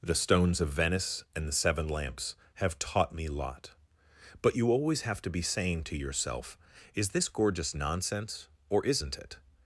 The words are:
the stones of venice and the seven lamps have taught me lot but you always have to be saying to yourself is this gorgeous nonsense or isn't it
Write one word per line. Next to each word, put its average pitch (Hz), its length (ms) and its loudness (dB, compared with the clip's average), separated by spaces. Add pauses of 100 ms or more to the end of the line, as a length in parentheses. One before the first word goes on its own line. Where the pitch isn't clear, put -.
the 82 120 2
stones 90 440 6
of 80 100 2
venice 82 540 0 (120)
and 80 120 -4
the 78 40 -4
seven 80 360 0
lamps 76 480 -4 (200)
have 95 240 -2
taught - 340 0
me 80 140 -6
lot 69 440 -6 (720)
but - 140 6
you 120 160 4
always 147 300 2
have 110 200 -4
to - 80 -4
be 87 140 -2
saying 87 420 -2
to - 100 -6
yourself 67 640 -4 (380)
is 104 140 0
this - 200 0
gorgeous 92 460 0
nonsense 90 720 -4 (220)
or 101 160 4
isn't 120 320 0
it - 200 -16 (280)